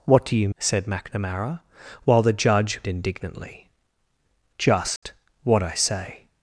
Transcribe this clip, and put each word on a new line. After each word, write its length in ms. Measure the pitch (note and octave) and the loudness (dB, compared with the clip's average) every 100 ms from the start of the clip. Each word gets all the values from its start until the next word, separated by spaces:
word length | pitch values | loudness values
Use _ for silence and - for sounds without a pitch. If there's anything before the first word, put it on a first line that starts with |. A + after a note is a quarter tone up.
"What 200 | - C3 | 6 4
do 100 | - | 6
you?" 140 | A#2 G2+ - | 0 0 -2
said 280 | - G#2 G#2 | -2 -2 -2
McNamara, 720 | F#2+ - G#2 F#2+ F#2 A2+ E3+ _ _ - - | -8 -6 -8 -6 -6 -6 -8 _ _ -20 -4
while 200 | - A#2 | 4 4
the 80 | A2+ | 4
Judge 480 | G#2 A#2+ G#2 G#2+ - G2 | 2 2 2 0 -4 -6
indignantly. 800 | F2+ F#2+ F#2 F2+ - - - _ _ _ _ _ _ _ _ _ - | -4 -6 -6 -12 -12 -16 -18 _ _ _ _ _ _ _ _ _ -2
"Just 560 | - F#2+ - - - _ _ _ | 2 2 -2 -10 -12 _ _ _
what 180 | B2 A2 | 0 0
I 140 | F2 | 0
say. 540 | - - G2 F#2 - _ _ | -4 -4 -4 -10 -18 _ _